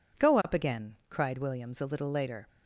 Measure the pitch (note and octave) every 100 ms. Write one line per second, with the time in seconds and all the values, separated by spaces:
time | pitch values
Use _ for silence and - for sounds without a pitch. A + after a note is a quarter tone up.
0 | _ - D4 C4+ - F3 C#3+ A2+ G#2+ A2
1 | _ - C3+ B2+ C#3 B2+ A#2+ B2 C#3 D3
2 | C#3+ C#3+ C3 A2+ - _